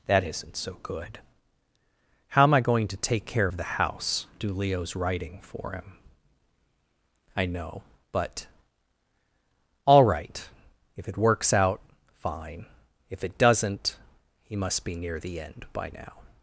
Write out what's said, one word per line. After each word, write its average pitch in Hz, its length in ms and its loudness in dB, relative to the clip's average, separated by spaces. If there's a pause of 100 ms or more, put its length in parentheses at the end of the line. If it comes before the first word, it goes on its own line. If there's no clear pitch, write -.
That 98 160 4
isn't - 320 -10
so - 280 -10
good. - 360 -10 (1080)
How 139 140 6
am 147 100 6
I 135 80 6
going 117 260 2
to 95 100 -8
take - 280 -2
care 104 220 0
of 87 120 -4
the 85 60 -6
house - 640 -4 (100)
do 104 160 -4
Leo's 92 420 -4
writing 90 460 -4
for - 320 -10
him?" 95 240 -14 (1400)
"I 95 100 2
know, 87 380 -8 (280)
but" - 360 -4 (1400)
"All 143 180 10
right. - 440 0 (480)
If - 140 -10
it 101 80 -8
works 110 360 2
out, 95 280 4 (380)
fine. 80 460 -8 (440)
If - 140 -10
it 92 140 -8
doesn't 110 600 2 (460)
he - 120 -12
must 95 280 -4
be 92 120 -8
near 85 240 -6
the 85 200 -10
end 110 340 -14
by 87 160 -8
now." - 240 -16 (300)